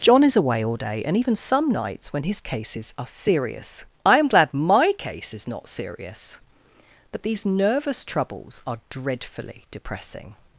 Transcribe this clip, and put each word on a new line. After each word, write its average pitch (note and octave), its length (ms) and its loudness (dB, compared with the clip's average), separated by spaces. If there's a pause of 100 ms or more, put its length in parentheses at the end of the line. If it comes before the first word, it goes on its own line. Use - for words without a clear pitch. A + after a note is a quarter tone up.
John B3+ 220 8
is C#4+ 120 6
away B2 300 2
all A2+ 120 -4
day, A2 280 -6
and D#3 100 -2
even A#3+ 200 0
some C#4 360 2
nights G#2+ 440 -4
when C#3+ 100 -4
his G3+ 160 -2
cases - 580 -6
are B2 80 -8
serious. B2+ 760 0 (220)
I A3+ 120 6
am D4+ 100 2
glad F3 260 6
my G#3 440 4
case - 360 -6
is G#2+ 120 -2
not A2+ 220 -8
serious! F#2 720 -4 (720)
But G#3 100 -8
these A3 220 -2
nervous G#3 600 0
troubles - 600 -6
are A#2 120 -6 (100)
dreadfully B2+ 840 -8
depressing. - 680 -4 (220)